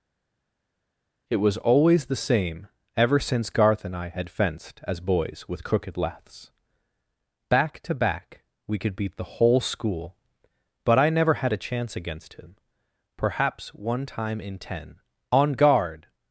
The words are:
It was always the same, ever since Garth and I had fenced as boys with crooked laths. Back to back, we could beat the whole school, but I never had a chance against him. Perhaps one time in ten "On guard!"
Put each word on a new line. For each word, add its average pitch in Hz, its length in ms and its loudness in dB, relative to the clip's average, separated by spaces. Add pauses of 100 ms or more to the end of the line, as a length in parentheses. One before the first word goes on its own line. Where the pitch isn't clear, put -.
(1300)
It 117 80 0
was 101 200 2
always 151 480 4
the 135 100 -2
same, 92 520 -2 (280)
ever 120 240 4
since 117 300 -2
Garth 107 340 4
and 92 100 -6
I 87 140 -6
had 87 220 -8
fenced - 580 -4
as 90 140 -4
boys 87 460 -2
with 87 160 -8
crooked 98 340 -2
laths. - 540 -6 (960)
Back 147 320 0
to - 120 -6
back, 110 500 -4 (220)
we 104 140 -2
could 101 160 -4
beat 98 220 -6
the - 200 -12
whole 120 220 6
school, 90 560 -6 (720)
but 117 120 4
I 147 120 4
never 160 260 2
had 127 160 -2
a 101 120 -4
chance 120 340 -6
against 82 380 -10
him. 87 200 -20 (640)
Perhaps - 560 -4
one 120 320 -4
time 110 340 -6
in 98 180 -10
ten 80 440 -12 (320)
"On 143 180 4
guard!" 113 560 2 (240)